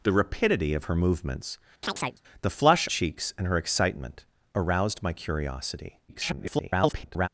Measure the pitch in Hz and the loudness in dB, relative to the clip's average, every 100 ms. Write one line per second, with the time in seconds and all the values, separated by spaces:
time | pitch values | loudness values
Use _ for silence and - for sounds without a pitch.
0 | 110 98 98 - 220 95 76 76 - 85 | 4 2 2 0 2 2 2 0 0 2
1 | 87 82 71 67 - - _ _ - - | 2 2 -2 -8 -10 -14 _ _ -8 -4
2 | 131 - - - 117 - 147 170 - - | -6 -8 -20 -4 -4 6 6 6 2 -2
3 | 85 - - - 92 87 - - 92 - | -2 -2 -10 -4 0 0 0 0 0 0
4 | 62 - - _ _ 104 85 90 104 - | -12 -14 -20 _ _ -2 0 2 0 -2
5 | 90 85 - 78 73 65 - - - _ | -4 -4 -4 -2 -2 -6 -10 -10 -12 _
6 | _ - - - - 143 - 92 - - | _ -10 -6 -6 -2 -4 -2 2 2 0
7 | - 85 92 | -8 -2 0